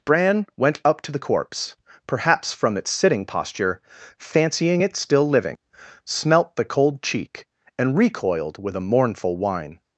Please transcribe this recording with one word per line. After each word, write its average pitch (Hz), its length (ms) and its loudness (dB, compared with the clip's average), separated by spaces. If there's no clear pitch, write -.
Bran 190 440 2
went 143 260 0
up 156 180 2
to - 100 -12
the 143 100 -6
corpse - 540 -4
perhaps - 460 0
from 113 220 0
its 92 140 -6
sitting 143 340 2
posture 92 600 -4
fancying 165 680 0
it 196 140 0
still 147 340 2
living 104 280 2
smelt - 500 0
the 113 100 -2
cold 143 380 0
cheek, - 460 -8
and 131 200 0
recoiled 92 680 -2
with 98 140 -6
a 92 100 -4
mournful 104 500 0
whine. 90 440 -6